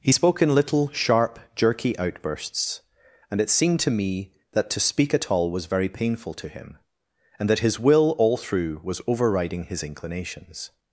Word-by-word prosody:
He 135 Hz, -, +5 dB
spoke 175 Hz, +7 st, +4 dB
in 150 Hz, -4 st, +5 dB
little, 145 Hz, +1 st, +2 dB
sharp, 115 Hz, -4 st, +2 dB, 0.2 s
jerky 115 Hz, +1 st, +1 dB
outbursts, 90 Hz, -1 st, -4 dB, 0.5 s
and 100 Hz, +1 st, -1 dB
it 105 Hz, -, -1 dB
seemed 165 Hz, +1 st, +4 dB
to 155 Hz, -, +2 dB
me 95 Hz, -3 st, -3 dB, 0.2 s
that -, -, 0 dB
to -, -, -1 dB
speak 145 Hz, +1 st, +2 dB
at 150 Hz, -, +1 dB
all 85 Hz, -1 st, +1 dB
was 90 Hz, -1 st, -5 dB
very 95 Hz, +1 st, -1 dB
painful 115 Hz, +3 st, -4 dB
to -, -, -11 dB
him, -, -, -17 dB, 0.6 s
and 105 Hz, 0 st, -2 dB
that 110 Hz, -, +4 dB
his 110 Hz, -1 st, 0 dB
will 155 Hz, +5 st, +5 dB
all 115 Hz, +2 st, +3 dB
through 85 Hz, -9 st, -4 dB
was 90 Hz, -1 st, -6 dB
overriding 95 Hz, -8 st, 0 dB
his 90 Hz, -3 st, -6 dB
inclinations. 85 Hz, +4 st, -10 dB
115 Hz, 175 wpm, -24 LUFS, 90-135 Hz, 0.6 s, He